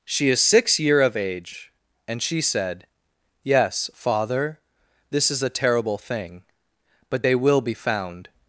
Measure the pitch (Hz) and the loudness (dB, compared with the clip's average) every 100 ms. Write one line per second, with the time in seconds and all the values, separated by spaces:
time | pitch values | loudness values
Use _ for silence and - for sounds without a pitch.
0 | - - 139 127 - 220 240 - 151 147 | -6 0 2 2 4 4 4 0 4 4
1 | 131 110 98 90 87 - - _ _ _ | 4 0 -4 -6 -10 -20 -20 _ _ _
2 | - 117 - 165 - 110 95 90 - _ | -10 -8 -4 -2 -2 -2 -4 -6 -14 _
3 | _ _ _ _ 135 135 101 - - _ | _ _ _ _ 2 2 2 -2 -10 _
4 | 123 107 110 127 147 156 _ _ _ _ | -2 0 0 -2 -4 -8 _ _ _ _
5 | _ 143 - 139 131 - 127 120 110 101 | _ -2 -2 -2 -4 0 0 0 0 -6
6 | - 117 87 90 _ _ _ _ _ _ | -6 -8 -8 -16 _ _ _ _ _ _
7 | _ 135 127 127 135 143 120 110 131 107 | _ -2 0 2 4 2 0 -4 -4 -4
8 | 92 87 - _ | -6 -12 -18 _